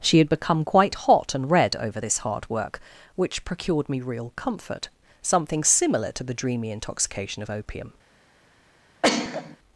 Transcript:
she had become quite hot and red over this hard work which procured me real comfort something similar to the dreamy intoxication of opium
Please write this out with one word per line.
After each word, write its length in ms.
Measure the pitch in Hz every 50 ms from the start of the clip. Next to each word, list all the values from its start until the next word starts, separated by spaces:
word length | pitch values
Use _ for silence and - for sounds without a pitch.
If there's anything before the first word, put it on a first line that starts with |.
she 160 | - - -
had 100 | 160 156
become 380 | 147 160 - - - 165 160 151
quite 300 | - - 190 196 196 -
hot 400 | - - - 233 165 - - -
and 160 | 139 131 135
red 260 | 175 180 127 104 -
over 240 | - 120 110 101
this 220 | 110 117 107 - -
hard 280 | - 113 101 - - -
work 280 | 113 110 101 - - - - - - - - - _
which 280 | - 185 - - - -
procured 460 | - 175 - - - 170 151 139 -
me 140 | 139 127 123
real 280 | 127 120 113 117 120 _
comfort 540 | - - 269 220 - - - - - - - _ _ _ _ _ _ -
something 400 | - 190 175 151 - 160 156 151
similar 480 | - - - 359 330 135 117 107 - -
to 100 | - 127
the 120 | 127 123
dreamy 360 | - - 127 123 117 113 110
intoxication 680 | 104 107 - - - - - - - 104 98 - - -
of 80 | 104 104
opium 440 | 104 107 104 - - - - - - _ _ _ _ _ _ _ _ _ _ _ _ _ _ _ _ _ _ _ _ _ - 254 - - - - - - - - - _ _ _ _